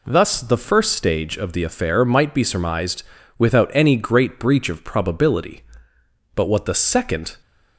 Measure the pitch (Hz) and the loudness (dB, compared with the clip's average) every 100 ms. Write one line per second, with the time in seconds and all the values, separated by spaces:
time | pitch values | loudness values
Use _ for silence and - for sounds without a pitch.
0 | - 151 202 - 117 120 - 214 214 - | 2 2 2 -2 -2 -2 2 0 0 -2
1 | 95 80 80 - 95 85 80 - 82 92 | -2 -2 -4 -6 -6 -4 -4 -4 -2 2
2 | 123 131 147 143 113 92 85 82 90 - | 2 2 2 -2 -2 -2 -4 -4 -6 -8
3 | - - _ _ 117 123 - 143 156 123 | -14 -20 _ _ 4 4 2 2 4 2
4 | - 117 131 - 120 139 - 82 - 110 | 2 2 2 -2 0 0 0 -8 -6 -4
5 | 90 82 156 92 - - - - _ _ | -4 0 0 0 -6 -16 -20 -20 _ _
6 | _ _ _ - 95 104 - - - 254 | _ _ _ -4 0 0 -2 -4 0 -2
7 | - 82 80 - _ _ _ | -2 -6 -6 -16 _ _ _